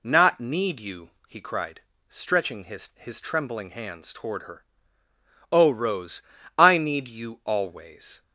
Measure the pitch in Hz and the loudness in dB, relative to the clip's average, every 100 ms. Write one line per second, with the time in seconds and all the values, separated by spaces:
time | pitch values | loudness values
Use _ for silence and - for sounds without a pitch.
0 | 113 156 180 - 120 160 190 131 104 90 | 4 6 6 2 -6 -2 -2 -4 -10 -10
1 | 85 _ _ 107 - 104 82 85 _ _ | -14 _ _ -16 -8 -6 -6 -12 _ _
2 | _ - - 180 - 113 90 101 - _ | _ -16 0 0 0 -10 -12 -14 -14 _
3 | - 113 - 160 135 117 95 113 107 82 | -14 -12 -4 -4 -4 -8 -8 -10 -12 -12
4 | - - 117 101 - 82 _ _ _ _ | -16 -12 -8 -8 -10 -18 _ _ _ _
5 | _ _ _ _ _ 170 160 113 117 98 | _ _ _ _ _ 6 6 4 -2 -2
6 | 87 - _ - - - 175 175 151 143 | -6 -12 _ -20 -8 6 8 8 0 -4
7 | 127 113 117 - - 107 95 85 82 78 | -6 -12 -12 -8 -2 -2 -2 -8 -18 -18
8 | - - _ | -18 -18 _